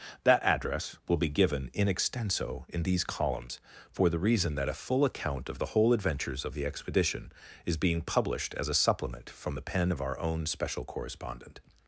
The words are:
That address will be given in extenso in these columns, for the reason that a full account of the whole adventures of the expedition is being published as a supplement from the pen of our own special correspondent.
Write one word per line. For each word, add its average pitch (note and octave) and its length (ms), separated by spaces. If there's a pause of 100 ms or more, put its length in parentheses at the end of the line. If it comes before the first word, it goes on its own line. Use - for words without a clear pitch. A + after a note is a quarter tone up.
(240)
That B2+ 200
address D2 540 (100)
will E2+ 100
be D#2+ 120
given D2 440
in G2+ 140
extenso F#2 800
in E2+ 140
these F2+ 200
columns, A#1+ 560 (320)
for F#2 180
the E2 100
reason F2 360
that C#2 140
a C2+ 40
full C3 320
account C#2 440
of - 100
the - 80
whole A2 260
adventures D2 520
of C#2+ 80
the C#2+ 120
expedition C#2+ 640 (340)
is D#2+ 120
being E2 240
published - 540
as C#2+ 120
a D2 60
supplement B1 560
from - 280
the D2 60
pen F2+ 300
of D2 100
our C2+ 180
own E2 280
special - 380
correspondent. A#1+ 760 (260)